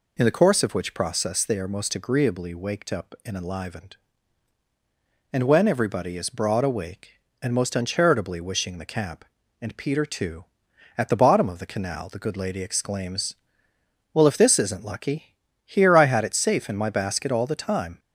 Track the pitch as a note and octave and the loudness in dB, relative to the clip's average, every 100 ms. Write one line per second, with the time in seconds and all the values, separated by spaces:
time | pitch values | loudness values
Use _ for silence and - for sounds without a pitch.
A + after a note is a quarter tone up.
0 | _ - A#2 - F3+ G3+ B2 F#2+ - - | _ 2 2 6 6 6 0 -2 -6 -4
1 | F2 - F2+ F2+ - G2+ F#2+ G2+ - G2 | -4 -2 -4 -4 -2 -2 -2 -6 -4 -6
2 | G#2+ C3+ C3+ F2+ F2 F2 G2 G#2 - F#2 | -2 0 0 -2 -10 -8 -6 -8 -8 -10
3 | - - - G2 F2 F#2+ F#2 E2 F#2+ - | -10 -16 -10 -8 -6 -6 -8 -12 -20 -20
4 | _ _ _ _ _ _ _ _ _ _ | _ _ _ _ _ _ _ _ _ _
5 | _ _ _ C3+ B2+ D#3 G#3+ C3+ G#2+ F#2+ | _ _ _ -2 4 4 4 2 0 -2
6 | F2 F2+ E2 - G#2+ A2+ C#3 A#2 E2+ - | -6 -6 -8 -2 0 2 2 -2 -6 -12
7 | - _ _ _ B2+ B2 B2+ B2+ A#2+ - | -20 _ _ _ -2 0 0 -2 -2 2
8 | E3+ B2 F#2+ E2+ F2 F#2+ - F2 D#2 - | 4 4 0 -8 -6 -6 -6 -10 -8 -6
9 | F#2+ D#2 - _ _ _ A2+ - D3+ C#3+ | -6 -10 -18 _ _ _ -12 -8 -4 -2
10 | D3 - F2+ D#2+ - _ _ _ - - | -4 -4 -6 -8 -18 _ _ _ -10 -6
11 | A2 G#2+ B2+ G3+ A#2+ E2+ F#2 A2 F#2 D#2+ | -2 4 6 6 2 -4 -10 -8 -6 -8
12 | F2 G#2 A2+ F#2+ F#2+ F#2+ F#2 - - G2+ | -10 -8 -8 -4 -6 -6 -6 -6 -4 -6
13 | F#2 F#2 - - _ _ _ _ _ _ | -6 -6 -8 -12 _ _ _ _ _ _
14 | _ D#3 D3+ - B3 - G2+ F#2+ G#2 G2 | _ 6 6 6 4 4 0 -4 -10 -8
15 | - D3+ _ _ _ _ _ - F#3+ E3+ | -6 -6 _ _ _ _ _ 2 6 8
16 | C#3+ A#2+ - - - F3+ - G2+ A2 G#2 | 8 4 0 -2 0 0 -2 -4 0 0
17 | G2 - - A#2 B2+ D3+ - G#3 F2 E2+ | -2 -4 -2 -2 0 -4 -2 -4 -4 -12
18 | _ | _